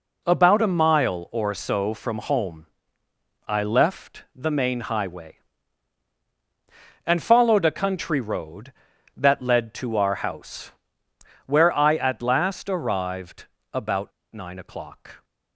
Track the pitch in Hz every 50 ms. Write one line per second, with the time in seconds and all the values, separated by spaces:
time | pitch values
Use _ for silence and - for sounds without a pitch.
0 | _ _ _ _ _ 175 175 135 175 180 202 208 220 196 180 165 160 160 160 151
1 | 135 107 92 87 85 - - 117 107 104 101 - - - 113 101 98 107 110 -
2 | - 127 107 107 - - 147 127 104 90 82 80 80 _ _ _ _ _ _ _
3 | _ _ _ _ _ _ _ _ _ - 107 104 104 104 110 123 143 180 - -
4 | - - - - - _ _ 127 127 156 151 143 127 127 127 120 113 - 113 107
5 | 101 92 85 87 82 80 - _ _ _ _ _ _ _ _ _ _ _ _ _
6 | _ _ _ _ _ _ _ _ _ _ _ _ _ _ _ - - - _ _
7 | _ - 170 170 - - 233 240 240 233 220 202 160 160 - - 196 196 190 170
8 | - - 160 139 113 101 104 92 80 78 80 98 123 - _ _ _ _ _ _
9 | _ _ _ - 131 143 139 - 127 123 123 120 113 110 _ - - 120 110 107
10 | 101 98 98 - - 95 82 - - - - - - - _ _ _ _ _ _
11 | _ _ _ _ - _ _ _ _ - 139 151 165 170 - 143 147 151 156 135
12 | 131 131 127 - 120 120 127 143 170 190 190 - - - 190 175 135 120 101 95
13 | 92 90 92 95 92 87 - - - _ _ _ _ _ - 131 110 107 101 95
14 | 104 _ _ _ _ _ - 107 95 87 90 95 90 - - 92 78 73 76 _
15 | _ - - - _ _ _ _ _ _ _